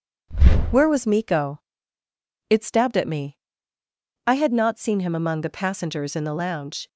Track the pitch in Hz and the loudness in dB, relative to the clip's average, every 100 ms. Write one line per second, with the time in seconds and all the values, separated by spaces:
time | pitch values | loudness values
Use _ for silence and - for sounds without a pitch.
0 | _ _ _ - - - - 240 311 294 | _ _ _ 6 8 8 4 2 4 0
1 | 220 208 - 160 143 147 _ _ _ _ | 0 -2 0 -2 -2 -10 _ _ _ _
2 | _ _ _ _ _ 214 - 226 247 202 | _ _ _ _ _ -2 0 0 0 -2
3 | 160 156 143 _ _ _ _ _ _ _ | -2 -6 -8 _ _ _ _ _ _ _
4 | _ _ - 269 302 233 226 220 - 202 | _ _ -2 0 0 0 -2 -2 -4 -2
5 | 180 165 165 160 156 - 190 196 165 156 | -2 -2 -2 -4 -6 -6 -8 -6 -8 -6
6 | 143 165 151 151 175 160 143 - - | -6 -6 -6 -4 -6 -8 -10 -14 -16